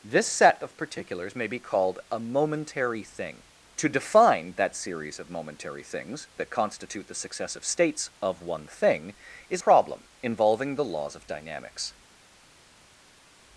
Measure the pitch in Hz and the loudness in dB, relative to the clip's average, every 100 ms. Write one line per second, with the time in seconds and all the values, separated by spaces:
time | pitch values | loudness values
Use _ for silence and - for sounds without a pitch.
0 | 104 151 226 - 196 - 143 - 160 - | 4 2 2 6 6 6 -6 -8 -10 -8
1 | 95 90 95 123 110 120 - 101 92 92 | -8 -8 -8 -6 -6 -6 0 2 2 0
2 | - 113 113 135 151 151 151 147 123 113 | -8 -6 -2 0 0 -2 -6 -4 -2 -4
3 | 95 - 87 62 - - - - 151 135 | -8 -10 -10 -10 -20 -20 -14 -2 0 0
4 | - 214 226 101 85 90 92 - 104 82 | 4 8 8 4 -2 -2 -2 -2 -8 -8
5 | 76 - 80 87 78 76 - 71 - 78 | -8 -12 -10 -10 -10 -12 -12 -12 -10 -10
6 | 69 123 - - 90 - 107 - 95 104 | -8 -12 -12 -10 -4 -2 -2 -4 -12 -12
7 | 90 - - - 92 - - - 170 - | -10 -12 -10 -8 -8 -6 -6 2 2 2
8 | - - 98 87 85 80 76 - 208 87 | -8 -2 -2 -2 -6 -6 -8 0 2 2
9 | 85 - - - - 180 220 160 95 69 | -4 -16 -20 -20 -8 -2 8 8 6 -6
10 | - - 123 110 107 110 139 135 131 78 | -16 -8 -6 4 4 4 0 -2 -4 -4
11 | 73 80 - 76 78 71 62 - - - | -6 -10 -10 -10 -8 -12 -12 -10 -10 -12
12 | - - - - - - - - - - | -20 -20 -20 -20 -20 -20 -20 -20 -20 -20
13 | - - - - - | -20 -20 -20 -20 -20